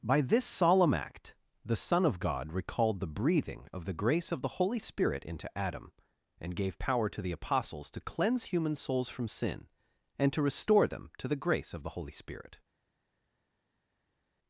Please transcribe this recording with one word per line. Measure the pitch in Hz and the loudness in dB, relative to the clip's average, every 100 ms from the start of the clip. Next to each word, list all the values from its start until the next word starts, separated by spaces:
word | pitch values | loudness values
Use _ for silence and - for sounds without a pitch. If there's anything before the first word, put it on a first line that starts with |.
By | 113 147 | 4 2
this | 131 226 | 4 2
solemn | - - 170 185 170 | 2 4 6 8 6
act | 85 - - - _ _ _ | 4 -2 -12 -20 _ _ _
the | 104 | -2
Son | 113 - 175 180 | -2 2 4 4
of | 92 | 2
God | 90 67 76 | 0 -2 -2
recalled | 87 - - 113 101 | -4 -4 0 0 0
the | 85 | -4
breathing | 73 127 180 - 57 - | 0 2 2 0 -10 -10
of | 92 | -8
the | 85 | -6
grace | 80 104 165 - | -2 0 0 -2
of | 147 | -4
the | 131 - | -4 -2
Holy | 185 240 | -2 -2
Spirit | - - 147 71 | -6 0 0 0
into | - 82 - | -6 -8 -8
Adam, | - 95 67 55 _ _ _ _ _ | -4 -4 -4 -14 _ _ _ _ _
and | 87 | -8
gave | 87 95 - | -2 -2 0
power | - 123 107 | 0 2 2
to | - | -2
the | 92 | -4
Apostles | 82 - 135 - 78 71 | -4 0 0 0 -8 -8
to | - | -10
cleanse | - - 196 247 | -8 0 2 2
human | - 175 156 | 0 0 0
souls | 151 - 131 127 | -2 0 0 0
from | - | -4
sin, | 117 - 113 65 - _ _ _ _ - | -4 -2 -2 -4 -12 _ _ _ _ 0
and | 139 | 2
to | 156 | 2
restore | 143 - - 214 113 | 0 0 4 6 6
them | 50 52 - | 0 -12 -10
to | 127 | -4
the | |
grace | 143 175 104 - | -2 0 0 -2
of | 82 | -8
the | 71 - | -6 -6
Holy | 71 | -8
Spirit. | - - 76 - - _ _ _ _ _ _ _ _ _ _ _ _ _ _ _ _ _ _ | -10 -10 -12 -12 -20 _ _ _ _ _ _ _ _ _ _ _ _ _ _ _ _ _ _